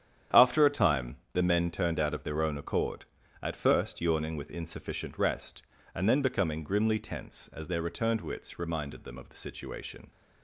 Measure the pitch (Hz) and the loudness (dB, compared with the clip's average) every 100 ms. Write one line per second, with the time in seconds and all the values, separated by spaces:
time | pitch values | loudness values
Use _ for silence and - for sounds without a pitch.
0 | _ _ _ 104 127 - 147 143 92 71 | _ _ _ 6 6 6 4 6 4 4
1 | 62 62 _ 87 90 87 87 - 87 80 | -2 -10 _ 2 4 4 2 0 0 2
2 | 76 73 78 76 78 71 - 92 69 50 | 0 -2 -2 0 0 -2 -2 0 0 -4
3 | - _ _ - 82 - 127 156 110 - | -16 _ _ -8 -8 -2 2 2 0 -2
4 | 85 80 80 80 67 85 78 80 - - | 2 2 0 -4 -6 -6 -6 -6 -6 -6
5 | 78 78 95 65 - - _ _ - - | -6 0 0 0 -8 -12 _ _ -10 0
6 | 98 139 131 - 87 78 78 101 110 110 | 2 4 2 0 0 0 0 0 2 0
7 | - 73 52 - - 78 80 85 82 - | -2 -8 -8 -10 -10 -8 -2 -2 -2 -2
8 | 113 110 82 64 - - 82 80 73 - | 0 0 -2 -6 -8 -6 -4 -2 -4 -8
9 | 64 60 64 - - - 67 57 - - | -10 -12 -12 -10 -10 -8 -8 -8 -10 -12
10 | - _ _ _ | -16 _ _ _